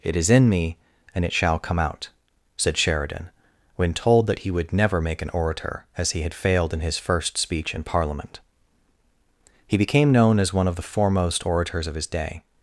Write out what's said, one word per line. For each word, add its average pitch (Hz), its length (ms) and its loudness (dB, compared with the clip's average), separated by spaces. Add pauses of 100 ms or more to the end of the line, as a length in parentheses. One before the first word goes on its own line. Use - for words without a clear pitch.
"It 82 120 -2
is 87 160 2
in 123 180 8
me 85 280 0 (360)
and 90 100 0
it 85 100 -2
shall 82 260 0
come - 180 -4
out," 80 320 -4 (480)
said - 180 -2
Sheridan, 80 540 -2 (460)
when 87 180 0
told 117 320 4
that 107 140 -2
he 98 120 -6
would 87 220 -4
never 95 260 2
make 80 220 -4
an 82 80 -8
orator - 560 -6 (100)
as 85 160 -4
he 82 120 -4
had 80 100 -4
failed 90 400 0
in 78 60 -4
his 80 180 -4
first - 400 -4
speech - 380 -6
in 80 100 -8
Parliament. 76 560 -4 (1300)
He 101 100 0
became 143 360 4
known 113 260 6
as 92 140 0
one 92 160 2
of 90 80 -2
the 92 100 -10
foremost 98 580 0
orators 85 440 -2
of 76 60 -10
his 78 120 -6
day. 82 380 -8 (180)